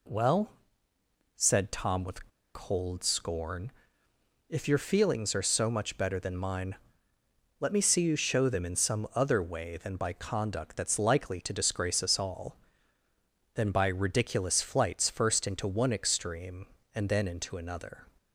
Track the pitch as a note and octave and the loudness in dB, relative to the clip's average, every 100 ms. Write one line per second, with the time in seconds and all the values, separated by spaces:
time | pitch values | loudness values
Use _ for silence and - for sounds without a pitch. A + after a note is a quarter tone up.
0 | - G2+ A#2+ F3+ G#3+ - _ _ _ _ | -4 2 4 4 0 -8 _ _ _ _
1 | _ _ _ - - G#2+ F#2+ - G#2 F#2 | _ _ _ 0 4 4 2 -2 0 0
2 | F#2 - - _ _ - - F#2+ F2+ F2+ | -2 -8 -16 _ _ -20 -2 -2 0 -2
3 | - - - E2 D#2+ F2 A2+ - _ _ | -2 -2 -2 -4 -4 -6 -8 -12 _ _
4 | _ _ _ _ _ D#3+ - C#3+ - G3 | _ _ _ _ _ -4 2 2 4 4
5 | G3+ A#2+ G#2+ G2+ - - A2+ A#2 - - | 4 2 0 0 0 2 2 0 -2 -2
6 | F#2+ F#2+ F#2 F2+ F#2+ F#2 F#2 F#2+ _ _ | -2 0 -2 -4 -2 -2 -4 -8 _ _
7 | _ _ _ _ _ _ C3+ G#3 G3 - | _ _ _ _ _ _ 0 2 4 4
8 | E3+ D3+ - C3 C3 G2 F2 F2+ - A2 | 2 2 2 2 2 0 -2 0 0 0
9 | A2 B2 C#3 A2+ E2+ E2 E2 E2 G2+ F#2+ | -2 0 2 2 0 -6 -8 -8 -8 -4
10 | F2+ F2+ - A2 G#2+ F2+ D#2 - - - | -4 -6 -4 -2 -2 -4 -6 -8 -2 2
11 | G#2+ D3 - F2+ - F#2+ - - F2 - | 4 2 0 -8 -4 0 0 0 0 0
12 | F2+ - F#2+ F2+ - - _ _ _ _ | 2 0 0 -6 -10 -12 _ _ _ _
13 | _ _ _ _ _ - G#2 G2 F#2+ F#2 | _ _ _ _ _ -2 2 4 2 2
14 | G2 A#2+ A#2 A2+ F#2 - - C3+ G2+ - | 2 2 0 -2 0 0 2 2 2 0
15 | - - A2 - - F#2+ G2+ G2 B2+ G#2+ | -2 2 2 2 0 -2 -2 0 0 0
16 | - - F2 E2 F#2 F2+ G2 - _ A2+ | 0 0 -2 -8 -10 -12 -16 -20 _ -4
17 | G2+ G#2 F#2+ F2 - F2+ E2+ E2+ - - | 0 2 0 -4 -8 -8 -6 -8 -10 -14
18 | - _ _ | -20 _ _